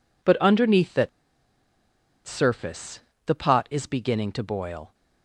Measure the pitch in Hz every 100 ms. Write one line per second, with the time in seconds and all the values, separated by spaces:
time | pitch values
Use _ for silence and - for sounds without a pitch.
0 | _ _ - 180 196 208 240 196 175 -
1 | 113 _ _ _ _ _ _ _ _ _
2 | _ _ - - 135 117 85 85 - -
3 | _ _ - 147 156 127 - 147 - 135
4 | 117 110 104 107 101 101 90 82 78 _
5 | _ _